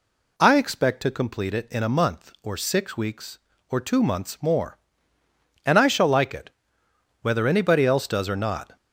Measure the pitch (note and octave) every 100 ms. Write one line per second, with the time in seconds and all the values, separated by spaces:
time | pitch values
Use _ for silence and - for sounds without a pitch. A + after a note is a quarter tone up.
0 | _ _ _ _ G3 C#4+ - - C3 -
1 | C3+ C3+ A#2+ - F#2+ G#2+ - A#2 A2+ C#3
2 | D#3 D#2+ - _ A2 G2 - F#3 G3 -
3 | A2 A2 - - _ _ _ B2+ - B3+
4 | G3 F2+ F#2+ - D3+ D#3+ E2+ - _ _
5 | _ _ _ _ _ _ - F3 C4+ -
6 | E3+ C3+ C#3 - - _ _ _ _ _
7 | _ _ A#2 A2+ A#2 F#3+ F3+ D#3+ C3 C3+
8 | - G#2 F#2+ G2 G#2+ F#2 - - _